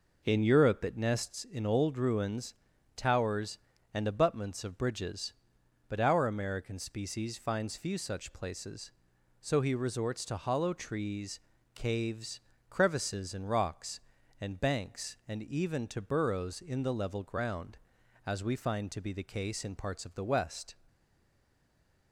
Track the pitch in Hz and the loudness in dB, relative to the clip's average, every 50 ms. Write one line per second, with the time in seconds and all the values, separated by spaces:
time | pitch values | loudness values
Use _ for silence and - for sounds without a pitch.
0 | _ _ _ _ _ 110 107 107 107 110 127 151 151 123 98 - - 92 - 113 | _ _ _ _ _ 4 4 6 6 8 8 10 8 8 6 4 -2 -4 -2 0
1 | 113 117 120 117 - - - - - 254 190 120 107 104 107 127 151 156 135 123 | 2 2 2 2 0 -6 -8 -12 -12 -8 -6 -2 2 4 4 6 4 4 2 2
2 | 127 127 113 104 101 101 104 117 123 - - _ _ _ _ _ _ _ _ - | 2 2 2 2 2 0 -2 -4 -6 -8 -16 _ _ _ _ _ _ _ _ -2
3 | - 131 123 123 117 107 104 104 107 104 - - _ _ _ _ _ _ - 107 | 2 4 4 4 4 2 0 0 -2 -4 -8 -12 _ _ _ _ _ _ -2 0
4 | 107 107 101 107 160 170 - 113 104 98 92 - - 101 90 - 123 127 117 101 | 0 0 4 6 4 4 4 -2 -6 -6 -6 -6 -8 -8 -4 -2 -2 -2 -2 -2
5 | 98 87 92 92 - - - _ _ _ _ _ _ _ _ _ _ _ - 107 | -6 -6 -6 -6 -10 -10 -10 _ _ _ _ _ _ _ _ _ _ _ 0 2
6 | 113 135 165 175 139 113 104 104 98 95 98 95 - - 101 92 - - - 107 | 4 4 6 4 4 2 0 0 -2 -2 -2 -2 -4 -6 -10 -10 -10 -8 -6 -6
7 | 98 95 - 113 110 117 113 - - 117 110 110 110 107 - - - 170 196 190 | -6 -4 -4 -4 -4 -4 -6 -4 -2 -2 -2 0 -2 -4 -6 -6 -6 -4 -4 -4
8 | - - 104 92 - - - - - 90 101 - - 104 104 - - - _ _ | -4 -4 -6 -6 -6 -12 -10 -8 -8 -6 -6 -8 -10 -10 -10 -12 -14 -16 _ _
9 | _ _ _ _ _ _ _ _ - - 156 147 131 139 127 120 127 127 110 120 | _ _ _ _ _ _ _ _ -2 2 2 4 4 4 2 2 0 -2 0 0
10 | 113 117 123 - - - 117 95 - 123 127 143 165 180 175 - - - 110 107 | 0 0 -2 -4 -6 -6 -6 -4 0 0 2 2 2 0 -2 -4 -6 -6 -4 -2
11 | 104 104 101 101 101 98 - - _ _ _ _ _ _ _ - - 117 117 113 | -2 -2 -4 -4 -6 -8 -10 -12 _ _ _ _ _ _ _ -4 0 0 2 2
12 | 113 113 110 113 113 - - - _ _ - _ _ _ - - 185 190 160 135 | 0 -2 -2 -6 -8 -10 -12 -12 _ _ -20 _ _ _ 4 6 6 6 6 0
13 | - - - 101 95 87 101 95 95 98 117 113 101 82 78 - - - - - | -2 -2 -2 -4 -4 -4 -6 -6 -2 2 4 4 4 4 0 -6 -10 -12 -12 -12
14 | - - _ _ _ _ - - 101 101 98 92 - 139 143 117 90 87 - - | -14 -20 _ _ _ _ -10 -6 -6 -6 -2 0 2 2 2 0 -2 -6 -10 -10
15 | - - - _ _ - 107 107 110 - 135 151 180 175 160 135 117 107 - 120 | -10 -10 -12 _ _ -6 -6 -6 -4 -4 -2 -2 0 0 0 -2 -4 -4 -6 -8
16 | 98 - 139 156 160 123 98 92 90 92 90 - 175 165 127 131 131 131 127 110 | -4 0 0 2 2 2 2 0 0 -4 -6 -8 -6 -4 -2 0 0 0 0 0
17 | 101 92 95 101 95 - - - 120 117 101 85 85 101 - - - _ _ _ | 0 -2 -2 -6 -6 -4 -4 -2 -2 -2 -2 -4 -6 -10 -14 -20 -20 _ _ _
18 | _ _ _ - _ 101 101 95 98 113 127 - - 123 110 104 104 98 - 107 | _ _ _ -10 _ -4 -4 -2 0 -2 -2 0 0 -2 0 0 -2 -4 -6 -6
19 | 92 104 95 95 92 - - 107 98 104 110 - - 104 - - - 101 92 - | -6 -4 -4 -4 -6 -4 -4 -2 -2 -2 -4 -4 -6 -6 -6 -6 -6 -6 -6 -6
20 | - 85 - - 95 110 139 127 87 80 - - - - - - - - _ _ | -10 -10 -6 -6 0 2 2 2 2 0 -8 -14 -14 -14 -18 -20 -20 -20 _ _
21 | _ _ _ _ _ _ _ _ _ _ _ _ _ _ _ _ _ _ _ _ | _ _ _ _ _ _ _ _ _ _ _ _ _ _ _ _ _ _ _ _
22 | _ _ | _ _